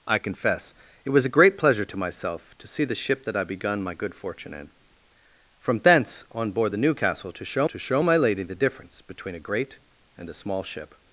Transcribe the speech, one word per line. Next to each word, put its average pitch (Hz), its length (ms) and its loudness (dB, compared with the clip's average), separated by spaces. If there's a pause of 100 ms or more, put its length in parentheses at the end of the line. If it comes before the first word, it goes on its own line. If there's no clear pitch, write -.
I 110 100 2
confess 98 560 -2 (320)
it 135 60 -2
was 135 140 6
a 127 100 -4
great 190 220 8
pleasure 110 280 4
to - 120 -10
myself 87 600 -6
to - 100 -14
see - 180 -2
the 123 100 -4
ship - 300 -2
that 104 120 -2
I 98 60 2
begun 98 400 -4
my 90 100 -4
good 95 220 -6
fortune - 380 -12
in. 73 160 -14 (880)
From 117 200 0
thence 151 520 4
on 113 200 -4
board 104 220 0
the 101 60 -4
Newcastle, 104 540 0
to - 120 -14
show 135 240 -2
to 156 120 -6
show 131 240 -2
my 165 160 2
Lady 107 240 2
the 90 140 -8
difference - 440 -4
between - 360 -10
a 80 40 -12
great 107 380 -4 (400)
and 87 100 -12
a 80 60 -12
small 95 300 -4
ship. - 320 -12 (160)